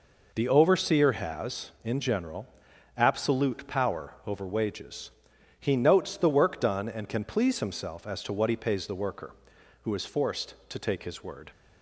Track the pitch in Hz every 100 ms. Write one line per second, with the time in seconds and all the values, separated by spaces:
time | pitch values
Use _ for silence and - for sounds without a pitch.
0 | _ _ _ - 120 139 160 180 - 151
1 | 143 101 85 78 117 - - _ 110 135
2 | 131 101 82 85 123 - _ - _ -
3 | 123 - - 131 139 117 - 139 127 85
4 | 71 - - 101 92 107 107 - 71 -
5 | - _ _ _ _ _ - 131 131 190
6 | - - 170 139 180 - 117 98 107 110
7 | 104 113 104 214 254 247 104 - 90 82
8 | 104 95 - 101 110 113 117 101 - 92
9 | 101 - - - _ _ - _ 110 101
10 | - 147 131 95 - - _ - - 95
11 | 90 82 92 69 76 _ _ _